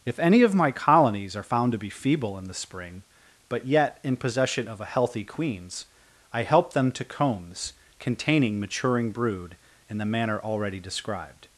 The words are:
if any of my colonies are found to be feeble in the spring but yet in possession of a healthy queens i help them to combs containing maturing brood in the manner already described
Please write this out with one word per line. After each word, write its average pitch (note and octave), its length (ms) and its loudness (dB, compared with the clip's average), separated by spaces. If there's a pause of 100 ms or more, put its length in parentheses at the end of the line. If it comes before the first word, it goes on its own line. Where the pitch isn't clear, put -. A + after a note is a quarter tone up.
if - 140 -2
any F#3 220 8
of A3 140 6
my D#3+ 160 4
colonies G#2+ 640 4
are G#2 80 -6
found A#2+ 320 0
to A2 60 -4
be G2+ 100 -8
feeble B2+ 500 -2
in F#2+ 80 -10
the F#2 80 -12
spring F2+ 480 -12 (460)
but A#2+ 180 -4
yet C#3+ 360 2
in C3 140 0
possession B2+ 500 -2
of G#2+ 140 -12
a G#2 40 -8
healthy A#2 400 -2
queens G2+ 640 -8 (460)
i A#2 100 -2
help E3 300 4
them C3 200 2
to B2 120 -8
combs G2 680 -4 (260)
containing B2 600 0
maturing A#2+ 520 -2
brood G2 460 -4 (320)
in G#2+ 80 -8
the G#2+ 80 -4
manner A2 340 0
already G#2 400 -4
described F2+ 680 -10 (100)